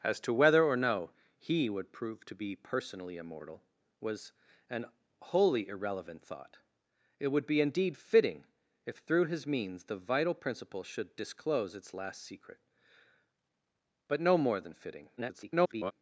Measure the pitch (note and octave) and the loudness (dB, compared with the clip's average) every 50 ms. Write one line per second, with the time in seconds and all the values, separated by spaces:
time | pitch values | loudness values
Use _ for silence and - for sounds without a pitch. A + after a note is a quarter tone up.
0 | - A2 G#2+ - - B2+ A#2 A#2+ D3 D#3 D3+ D#3+ D#3+ D3+ C3 B2 B2+ B2 A2 F#2+ | 0 -2 -2 -2 -2 0 4 6 6 8 8 8 6 4 2 2 2 0 0 0
1 | E2+ - _ _ _ _ _ _ - - D#3+ E3 C3+ A2 G2+ G2 F2+ _ - - | -4 -8 _ _ _ _ _ _ -4 -2 0 0 2 0 -2 -4 -6 _ -10 -8
2 | A#2+ A2+ A2 - - - G#2 F#2+ G#2+ G2+ F#2+ _ - - - B2+ - - - F#2+ | -8 -8 -8 -10 -14 -16 -10 -8 -6 -8 -8 _ -8 -4 -4 -4 -4 -6 -12 -10
3 | F2+ F2+ F2+ E2+ E2 E2 D#2+ D2+ D2+ D#2 D#2+ - _ _ _ _ _ _ _ _ | -10 -10 -10 -10 -10 -10 -10 -10 -10 -12 -14 -16 _ _ _ _ _ _ _ _
4 | A2+ A2 A2 G#2 - - _ _ _ _ - _ _ _ B2+ A2+ - - _ _ | -6 -6 -6 -6 -8 -18 _ _ _ _ -20 _ _ _ -6 -6 -6 -8 _ _
5 | _ _ _ _ - - - F3+ G3+ F#3 C#3 A#2 G2 F#2+ G2+ F#2+ G2+ G2+ G2 F#2+ | _ _ _ _ -12 0 4 6 6 6 4 2 0 -2 -6 -4 -4 -4 -4 -4
6 | E2+ E2+ E2 D#2+ _ - F2+ C#2 C#2 - - - _ _ _ _ _ _ _ _ | -6 -10 -14 -14 _ -12 -12 -12 -12 -18 -20 -20 _ _ _ _ _ _ _ _
7 | _ _ _ _ C#3+ C#3 C3+ D3 C#3 - D3+ D3 D3 C#3+ B2+ F3 F#3+ F#3 D3+ - | _ _ _ _ -2 0 0 0 0 2 2 2 2 2 2 0 0 0 -2 -6
8 | - - - A3+ E3+ G#2+ D#2+ C#2+ C#2+ _ _ _ _ _ _ _ _ A#2+ A2 - | -4 6 6 6 6 6 -4 -6 -18 _ _ _ _ _ _ _ _ -14 -14 -14
9 | _ - D#3+ F3 F3+ D#3 E3+ D#3+ B2 C#3+ D3 B2+ G#2 F#2+ F2+ F2+ - - A2 F#2+ | _ 2 2 2 4 2 0 -6 -2 -2 -2 -2 -2 -4 -8 -10 -6 -8 -8 -6
10 | F#2 G#2 B2+ C#3 D#3+ F3 E3 - - C3+ A#2 - - _ - F#2+ F2+ - - - | -2 0 0 2 2 0 -2 -2 -4 -6 -6 -6 -10 _ -8 -10 -8 -8 -6 -8
11 | G#2 F2+ _ - G#2+ - - - - D#3 D3+ B2+ G#2 F2+ F#2 G2+ - - - F#2+ | -8 -8 _ -10 -10 -10 -10 -8 -2 0 0 0 0 -2 -6 -12 -14 -12 -10 -8
12 | F#2+ F#2+ - - - - G2 - _ - - _ _ _ _ _ _ _ _ _ | -8 -8 -10 -12 -16 -16 -16 -16 _ -20 -20 _ _ _ _ _ _ _ _ _
13 | _ _ _ _ _ _ _ _ _ _ _ _ _ _ _ _ _ _ _ _ | _ _ _ _ _ _ _ _ _ _ _ _ _ _ _ _ _ _ _ _
14 | _ _ C#3+ D3 E3 F3 F#3 E3+ C#3+ B2 G#2+ F#2+ E2 F2 E2 - - F2 D2+ D2+ | _ _ -2 2 4 4 4 6 4 2 2 0 -2 -8 -16 -12 -12 -12 -12 -12
15 | D2 - _ - A#2 B2+ - - G2+ - - E3+ F3+ - - A2+ G2 F#2+ - _ | -18 -16 _ -8 -8 -8 -8 -12 -12 -4 2 2 2 2 0 -4 -4 -4 -6 _